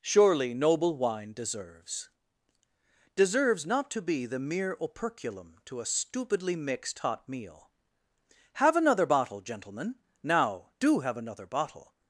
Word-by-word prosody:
Surely, 175 -12 +6
noble 160 +5 +3
wine 110 -4 -2
deserves 100 -8 -7 1.0
deserves 220 - +4
not 265 - -1
to 225 - -3
be 155 - -2
the 130 +2 -5
mere 175 +8 -3
operculum 155 - -8
to 125 -3 -9
a - - -11
stupidly 200 - -1
mixed 140 -6 -5
hot - - -4
meal. 100 - -12 0.8
"Have 310 +4 +5
another 305 -6 +5
bottle, 125 -9 +2
gentlemen; 110 - -9 0.3
now - - +2
do 295 +3 +4
have 125 -3 -3
another 115 -3 -10
bottle". - - -5
140 Hz, 130 wpm, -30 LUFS, -, 1.0 s, Surely